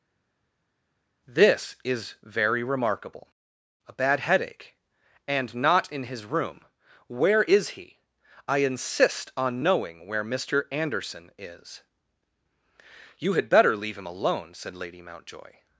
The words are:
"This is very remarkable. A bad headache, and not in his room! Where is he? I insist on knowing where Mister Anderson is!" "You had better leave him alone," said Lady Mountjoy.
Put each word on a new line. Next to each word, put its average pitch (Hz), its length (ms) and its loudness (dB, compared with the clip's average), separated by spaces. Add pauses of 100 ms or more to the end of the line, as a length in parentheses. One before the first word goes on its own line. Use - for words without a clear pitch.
(1300)
"This 147 600 4
is 120 360 -4
very 113 420 0
remarkable. 123 680 -4 (580)
A - 60 -20
bad 135 260 2
headache, - 560 -2 (500)
and 131 300 -4
not 156 340 2
in 139 140 -8
his 110 220 -10
room! 113 400 -6 (420)
Where 180 360 2
is 185 280 4
he? - 300 -18 (480)
I 139 100 2
insist - 760 0
on 127 280 -2
knowing 92 440 0
where 107 180 -4
Mister 131 460 -2
Anderson 107 680 -6
is!" 85 460 -16 (1400)
"You 175 160 0
had 123 160 0
better 175 260 8
leave 104 220 -8
him 95 80 -10
alone," 92 480 -4
said 92 200 -10
Lady 90 280 -10
Mountjoy. - 560 -16 (200)